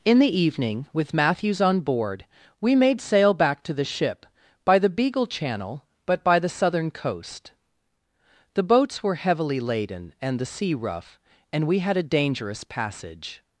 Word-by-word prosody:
In 230 +3 +6
the 270 -8 +5
evening, 135 -6 -1
with 160 -1 -3
Matthews 180 +6 +1
on 190 -1 +4
board, 115 - -3 0.3
we 235 +5 +3
made 260 -2 +5
sail 200 -2 +4
back 145 -5 +2
to 165 - -5
the 140 -1 -2
ship, - - -3 0.4
by 190 +1 +7
the 205 +1 +3
Beagle 250 +5 0
Channel, 130 - -6 0.2
but 180 0 0
by 175 -1 +6
the 180 +1 -2
southern 170 -2 0
coast. 125 - -9 1.0
The 195 - +2
boats 245 +8 +3
were 195 -3 0
heavily 160 -5 -1
laden 105 -8 -5
and 130 -2 -3
the 130 - -3
sea 180 +6 -4
rough, 110 - -7 0.3
and 155 +1 0
we 185 +4 +2
had 200 0 -1
a 180 - +1
dangerous 135 -9 -1
passage. 85 -7 -9
160 Hz, 170 wpm, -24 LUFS, 125-195 Hz, 1.0 s, by